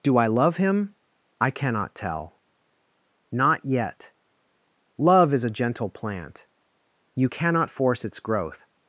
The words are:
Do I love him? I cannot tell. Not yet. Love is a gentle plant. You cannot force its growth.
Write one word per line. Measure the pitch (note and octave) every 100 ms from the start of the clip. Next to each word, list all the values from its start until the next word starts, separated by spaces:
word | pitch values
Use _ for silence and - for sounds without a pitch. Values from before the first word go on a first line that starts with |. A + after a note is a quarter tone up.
Do | C#3+ B2
I | A2+
love | A2+ D#3 E3+
him? | F#3+ G3+ G3+ _ _ _ _ _
I | B2+
cannot | - C#3 A2 G2
tell. | - G2 D#2 D2+ _ _ _ _ _ _ _ _ _ _
Not | A#2+ C#3 D#3+ C#3
yet. | B2+ G2+ - - _ _ _ _ _ _ _ _ -
Love | D#3+ F#3 E3
is | C#3
a | A#2
gentle | G#2+ A#2+ A#2 G#2
plant. | - A2 F#2+ D2 - - _ _ _ _ _ _
You | -
cannot | B2+ - E3+ E3 D#3+
force | - B2+ A#2+
its | A2 -
growth. | - G#2+ D#2+ - _ _